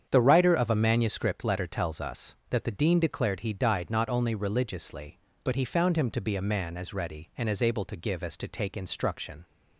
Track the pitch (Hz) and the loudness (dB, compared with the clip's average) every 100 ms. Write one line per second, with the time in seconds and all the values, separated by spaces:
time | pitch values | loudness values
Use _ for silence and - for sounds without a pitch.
0 | _ 135 120 165 180 165 113 107 110 117 | _ 4 6 6 6 2 2 4 4 4
1 | 113 - 107 - 113 95 90 - 85 78 | 2 0 -2 -2 -2 -2 -2 -2 -2 -2
2 | 71 62 - - _ 120 - 104 156 175 | -6 -6 -8 -12 _ -2 -2 0 2 4
3 | 156 - 117 95 113 101 120 98 87 110 | 2 0 0 0 -4 0 0 0 0 0
4 | 113 123 120 107 101 110 120 90 - 73 | 0 0 0 0 0 0 -2 -4 -8 -10
5 | 76 - _ _ - 127 127 170 180 160 | -12 -16 _ _ -4 -2 0 2 2 2
6 | 131 117 104 98 101 104 85 87 90 95 | 0 -2 -2 -2 0 0 -2 -6 -6 -4
7 | 85 78 76 - 113 101 117 113 95 90 | -6 -8 -12 -4 -2 2 2 0 -4 -4
8 | 107 87 85 - - - 98 104 92 - | -4 -2 -4 -6 -8 -4 -4 -4 -6 -2
9 | 110 - - 82 - _ _ | -2 -2 -10 -12 -18 _ _